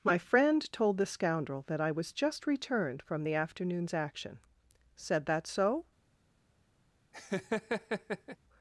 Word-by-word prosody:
My 175 - +6
friend 275 - +5
told 210 -4 +3
the 195 - +3
scoundrel 160 -7 -1
that 155 -1 -2
I 155 0 +2
was 165 +2 -3
just 295 +2 -1
returned 225 - 0
from 155 -2 -4
the 155 0 -1
afternoon's 175 +2 -2
action. 150 -3 -4 0.6
said: 155 -3 -1
"That 160 0 +1
so?" 215 - +1
175 Hz, 120 wpm, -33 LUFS, 155-215 Hz, 0.6 s, My